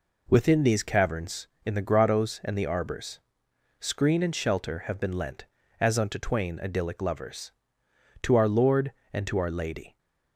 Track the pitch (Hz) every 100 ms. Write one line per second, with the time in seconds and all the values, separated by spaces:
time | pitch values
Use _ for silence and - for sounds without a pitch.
0 | _ _ - 123 135 156 135 107 - 107
1 | 95 82 85 - - _ - 104 98 107
2 | 110 107 110 - - 101 76 87 82 -
3 | - - _ _ _ _ _ _ - -
4 | 143 170 175 160 117 95 - 82 - 95
5 | 95 90 73 - - _ _ _ 113 110
6 | 104 - - 120 90 82 95 92 85 -
7 | 92 73 65 - - _ _ _ _ _
8 | _ - - 117 107 107 131 135 135 _
9 | _ 101 98 101 87 85 82 71 - _
10 | _ _ _